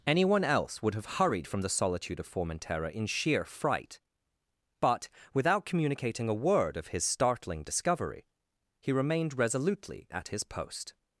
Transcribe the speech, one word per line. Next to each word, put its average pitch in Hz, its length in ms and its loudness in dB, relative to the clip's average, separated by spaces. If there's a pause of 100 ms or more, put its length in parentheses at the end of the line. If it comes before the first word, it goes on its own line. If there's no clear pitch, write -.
Anyone 185 360 4
else 135 380 0
would 107 140 2
have 107 100 -6
hurried 120 420 0
from 101 140 -2
the 92 80 -2
solitude 90 500 0
of 82 80 -8
Formentera 80 640 -4
in 110 140 -4
sheer 107 400 0
fright; - 540 -2 (800)
but, 123 300 2 (240)
without 165 320 2
communicating 139 600 0
a 110 60 2
word 120 420 2
of 82 120 -6
his 87 180 -2
startling 104 580 0
discovery, - 640 -2 (540)
he - 120 -2
remained 147 460 0
resolutely 135 720 0
at - 200 -8
his 104 140 -4
post. - 520 -8 (240)